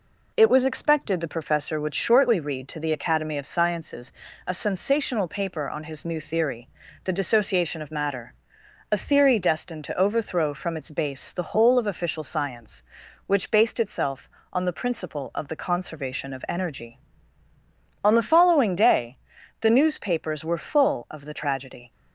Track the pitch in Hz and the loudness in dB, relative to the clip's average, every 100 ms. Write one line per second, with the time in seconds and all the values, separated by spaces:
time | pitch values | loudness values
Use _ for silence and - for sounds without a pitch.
0 | _ _ _ - 220 254 254 - - 294 | _ _ _ 4 6 6 4 0 2 2
1 | - 180 160 170 - 151 - 156 151 - | 2 -2 -2 -4 0 0 0 -2 -2 -2
2 | - 240 247 196 143 131 131 156 160 151 | 4 4 4 0 0 -6 -6 -6 -2 -2
3 | - 160 156 147 139 - 170 170 160 - | 0 -2 0 -4 -2 0 0 -2 -6 -8
4 | 123 - - - - 185 208 190 - 294 | -12 -12 -20 -12 -6 -2 -2 0 0 0
5 | - 233 180 - 190 160 143 151 156 156 | 0 -2 -4 -4 -6 -4 -6 -6 -6 -6
6 | 165 160 - 165 151 117 - _ - - | -4 -6 -4 -2 -2 -4 -12 _ -20 -8
7 | - 185 190 220 202 185 165 160 147 151 | -4 0 2 2 2 0 -2 -4 -6 -4
8 | 147 131 117 _ _ _ - _ _ 208 | -4 -4 -12 _ _ _ -20 _ _ -4
9 | - 285 277 226 170 156 - 160 147 - | 2 4 4 4 2 0 -4 -6 -6 0
10 | 196 226 214 180 151 143 170 160 - 151 | 0 0 -2 -2 -2 -2 -6 -4 -4 -2
11 | 147 135 - - 170 220 233 254 208 175 | -2 -2 -4 -4 -2 4 4 4 0 -4
12 | 170 - 151 160 143 120 117 - _ - | -4 -4 -2 -2 -2 -8 -8 -8 _ -20
13 | - - - 196 - 214 226 - 208 - | -20 -20 0 0 2 2 2 2 -2 -2
14 | 143 135 - _ _ 185 180 - 247 240 | -4 -4 -16 _ _ -2 -2 -2 -4 -2
15 | 180 147 131 - 147 160 - 175 - 160 | -4 -6 -6 -8 -6 -8 -2 -2 -2 -6
16 | 135 131 139 131 - 175 180 139 117 _ | -6 -6 -6 -8 -4 -4 -4 -6 -12 _
17 | _ _ _ _ _ _ _ _ _ - | _ _ _ _ _ _ _ _ _ 0
18 | 208 226 220 330 359 330 214 175 226 165 | 4 4 4 6 6 4 2 4 4 4
19 | 120 - _ - - _ 220 240 311 - | -2 -16 _ -20 -20 _ 4 4 4 0
20 | - 165 160 156 160 165 - 294 233 131 | -2 -2 -2 -4 -2 -4 0 2 2 0
21 | - 151 143 151 147 135 135 127 123 _ | -6 -12 -10 -4 -4 -4 -6 -16 -18 _
22 | _ | _